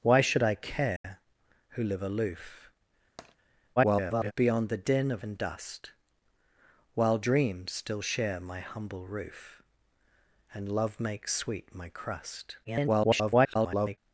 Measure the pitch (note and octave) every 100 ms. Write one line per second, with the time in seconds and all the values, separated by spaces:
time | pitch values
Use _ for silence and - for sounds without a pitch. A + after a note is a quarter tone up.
0 | A#2 B2+ C3 C3+ A2+ G#2 - - C3+ F2+
1 | - - _ _ _ _ _ - A2 F#2+
2 | G2 G#2 G#2+ F2 - - - _ _ _
3 | _ - - _ _ _ _ B2 A#2+ G2+
4 | F#2 A2+ G#2+ - A#2+ A2+ G#2+ G#2+ A2+ C3+
5 | C3+ A2 G#2+ G2+ F#2+ - - - - _
6 | _ _ _ _ _ _ _ _ _ -
7 | A2+ A2+ A2+ C#3 C3 F2+ F#2+ - - G#2+
8 | - - G#2+ F2+ F2+ F2+ - A2+ G#2 F#2+
9 | F#2 G#2 F2 - - - _ _ _ _
10 | _ _ _ _ _ G#2+ G2+ G#2 A2 -
11 | A2+ G#2 - - - G#2 - F#2 F2 -
12 | - E2 - - - - - A#2 C#3+ G#2+
13 | G#2+ A2+ G#2+ A#2+ C3 A2 A2+ G2+ G#2 G2
14 | _